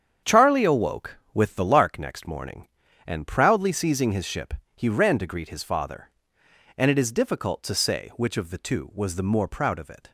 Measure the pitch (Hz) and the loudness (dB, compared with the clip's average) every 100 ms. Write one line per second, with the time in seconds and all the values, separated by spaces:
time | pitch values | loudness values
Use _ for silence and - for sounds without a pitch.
0 | _ _ - 220 277 277 202 135 87 - | _ _ 4 6 8 6 4 2 0 -4
1 | - - _ 104 107 - 92 143 90 - | -14 -20 _ 0 0 0 4 4 4 -2
2 | 71 - - 76 67 - - _ _ _ | -10 -10 -10 -10 -10 -14 -20 _ _ _
3 | - 80 73 - 151 220 190 165 170 139 | -8 -8 -4 2 4 4 0 -2 -2 0
4 | 123 98 85 - - - _ _ 120 107 | 0 -2 -4 -8 -8 -10 _ _ -2 2
5 | 208 151 90 87 82 78 - 85 71 - | 2 0 -2 -8 -10 -12 -4 -4 -4 -10
6 | - _ _ _ _ _ _ - 135 143 | -18 _ _ _ _ _ _ -2 0 2
7 | 117 123 254 180 101 - - 101 - 76 | 0 -2 -2 -2 -4 -6 -6 -2 -2 -2
8 | 52 - 117 - 85 90 - 110 65 - | -8 -4 -4 -2 -6 -10 -4 -4 -4 -6
9 | 101 87 95 110 95 - 139 90 76 - | -4 -2 0 0 -2 -2 -4 -4 -10 -20
10 | - | -20